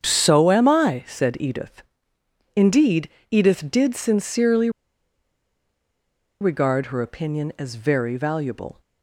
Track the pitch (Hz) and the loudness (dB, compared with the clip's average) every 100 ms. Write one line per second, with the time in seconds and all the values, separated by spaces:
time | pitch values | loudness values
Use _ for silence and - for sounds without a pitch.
0 | - - - 151 170 202 247 311 285 127 | -2 0 4 4 4 4 4 4 0 -2
1 | - - 127 123 139 - - - _ _ | -10 -4 -4 -2 -8 -8 -12 -18 _ _
2 | _ _ _ _ _ - 196 240 294 165 | _ _ _ _ _ 2 4 4 2 0
3 | 147 _ _ 220 196 185 147 247 269 240 | -4 _ _ 2 4 2 -2 0 0 -2
4 | - 208 - - 233 226 233 - _ _ | -2 -2 -2 -2 0 2 0 -4 _ _
5 | _ _ _ _ _ _ _ _ _ _ | _ _ _ _ _ _ _ _ _ _
6 | _ _ _ _ 196 151 135 131 139 131 | _ _ _ _ -4 0 0 0 -4 -6
7 | 117 - 156 151 151 - 135 117 131 139 | -6 -8 -6 -6 -6 -8 -12 -6 -2 0
8 | 117 123 151 160 139 113 - - _ _ | -2 -4 -4 -4 -6 -8 -14 -16 _ _